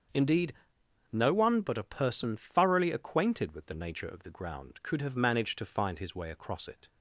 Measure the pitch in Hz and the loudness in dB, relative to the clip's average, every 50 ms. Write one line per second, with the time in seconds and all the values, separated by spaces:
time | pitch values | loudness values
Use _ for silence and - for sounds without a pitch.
0 | _ _ - 135 139 139 156 175 175 160 - - _ _ _ _ _ _ _ _ | _ _ 0 2 4 4 4 2 2 -2 -6 -14 _ _ _ _ _ _ _ _
1 | _ _ - 110 117 135 175 208 220 233 240 226 196 - 117 110 104 _ - - | _ _ 0 2 4 4 4 4 4 4 4 2 0 0 -4 -4 -4 _ -2 0
2 | 143 127 - - - 117 110 - - - - 170 185 190 180 180 180 170 - - | 0 0 0 -2 -4 -4 -4 -4 -8 0 4 4 6 6 6 4 2 2 -2 -4
3 | - - - 156 185 233 226 - - 82 76 78 - - 82 80 85 85 82 - | -8 0 0 2 2 2 0 0 -4 -4 -4 -12 -10 -10 -8 -6 -6 -6 -6 -6
4 | - 85 - 87 - 87 82 - 92 85 76 69 69 65 - - - - 160 147 | -8 -10 -10 -12 -14 -16 -10 -8 -8 -6 -6 -8 -10 -14 -16 -14 -6 -4 -4 -4
5 | 143 143 127 123 123 120 117 117 110 - - - 107 - - - 104 95 87 - | -4 -4 0 2 2 4 4 2 0 -2 -4 -6 -8 -4 -2 0 0 0 -2 -4
6 | 95 90 - 90 85 82 80 _ - - 98 - - - - _ - _ _ _ | -8 -8 -6 -8 -8 -8 -8 _ -8 -8 -8 -6 -8 -12 -14 _ -20 _ _ _